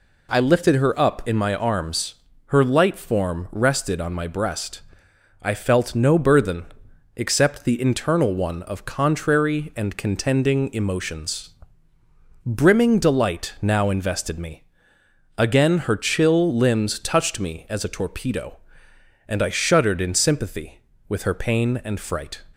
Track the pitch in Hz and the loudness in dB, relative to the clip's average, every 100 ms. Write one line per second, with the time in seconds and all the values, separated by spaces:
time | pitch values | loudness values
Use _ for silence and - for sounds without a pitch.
0 | _ _ _ 123 127 170 175 135 135 - | _ _ _ 0 4 4 4 2 2 2
1 | 135 - - 110 101 101 117 101 80 82 | 0 0 -2 0 0 0 0 -2 -2 -6
2 | - - _ _ _ 143 131 139 185 - | -8 -12 _ _ _ 2 4 4 2 0
3 | - 107 92 85 90 104 127 139 - 85 | -2 0 0 -4 -6 0 0 0 -4 -4
4 | 85 87 85 90 104 80 - - - - | -4 -6 -6 -4 -4 -4 -10 -14 -20 -20
5 | _ _ _ _ - 107 - 123 120 117 | _ _ _ _ -6 -4 2 2 2 0
6 | 127 165 135 147 95 85 85 - - - | 2 4 6 4 2 -6 -10 -20 -20 -20
7 | _ - 117 - 143 - - 120 127 117 | _ -10 -4 2 2 2 -2 0 0 0
8 | - 170 123 92 87 85 92 98 - - | 0 2 2 0 -2 -4 -8 -10 -8 -2
9 | 143 151 - 151 151 151 151 - 101 - | 0 0 2 2 2 -2 -6 -6 -6 -4
10 | 117 98 - 131 131 135 135 113 101 92 | -4 -2 0 2 2 0 -2 -2 -2 -2
11 | - 80 76 - - _ - _ _ _ | -6 -10 -10 -10 -14 _ -20 _ _ _
12 | _ _ - - 123 110 156 214 240 220 | _ _ -20 -12 -6 4 4 6 4 4
13 | 160 135 107 85 - - 101 107 101 95 | 4 2 0 -2 -10 -4 0 2 2 0
14 | 92 87 - 82 82 78 _ _ _ _ | -2 -4 -6 -8 -10 -14 _ _ _ _
15 | _ _ _ - 117 135 151 175 135 107 | _ _ _ -2 2 4 4 2 0 -2
16 | - - 160 165 175 117 127 110 104 - | -2 2 2 4 2 2 2 2 -2 -4
17 | - 165 - - 90 80 - 104 - - | -2 0 0 -6 -8 -8 -8 -8 -6 -6
18 | 92 - 131 85 58 - - - - - | -8 -6 -6 -6 -8 -18 -20 -20 -20 -20
19 | _ _ - 101 92 - - 160 113 90 | _ _ -8 -2 -2 -2 2 2 2 0
20 | 90 90 - 147 101 - 76 - _ _ | -2 0 0 0 -4 -10 -14 -20 _ _
21 | _ 101 - 90 - 113 117 127 110 101 | _ -4 -2 -4 -2 0 0 -2 -6 -8
22 | - 80 73 - - | -6 -8 -8 -16 -18